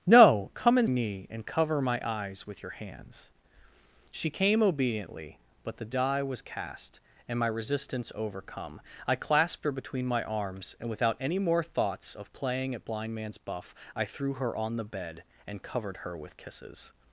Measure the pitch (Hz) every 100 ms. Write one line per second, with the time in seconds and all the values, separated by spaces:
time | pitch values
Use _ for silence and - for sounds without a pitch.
0 | - 240 196 107 92 - 240 254 233 127
1 | 113 98 - 113 - - 156 151 131 120
2 | - 110 98 98 - 101 92 - 101 67
3 | 62 - - _ _ - - - - _
4 | - - 156 - 196 220 208 139 127 107
5 | 95 - 78 - _ _ - - 113 127
6 | 135 139 139 127 - - 85 - - -
7 | _ - - 120 117 113 107 139 - 127
8 | 117 - 110 95 - - 82 76 - -
9 | - 127 - 151 170 - 151 135 - 127
10 | 127 120 - 107 101 95 - - 120 107
11 | 117 107 135 185 190 170 156 - 104 95
12 | - - 104 - 131 127 131 120 - 110
13 | 113 110 107 - - 87 - - - -
14 | 107 - 139 131 127 - 110 117 107 98
15 | 87 80 - _ - 104 - 123 104 92
16 | 90 85 78 - - - 57 - - _
17 | _